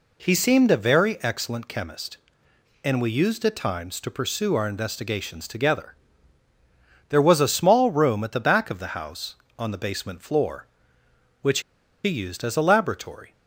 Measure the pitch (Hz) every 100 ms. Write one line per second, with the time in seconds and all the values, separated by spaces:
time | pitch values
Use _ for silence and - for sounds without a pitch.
0 | _ _ - 180 - 262 247 143 110 151
1 | 208 214 120 - - 117 - 117 85 -
2 | - - _ _ _ _ _ _ 143 127
3 | 120 113 202 220 220 214 110 87 90 -
4 | - - 123 - 208 135 107 101 110 -
5 | 110 104 - 82 - 107 143 151 - _
6 | _ _ _ _ _ _ _ _ _ _
7 | _ 147 147 156 139 - 170 233 254 151
8 | 151 104 107 127 127 202 - 95 90 87
9 | 78 80 - - _ - 113 98 104 98
10 | - 87 - 151 101 71 - _ _ _
11 | _ _ _ _ 143 135 - _ _ _
12 | 202 143 92 87 120 156 160 214 165 -
13 | - 76 - _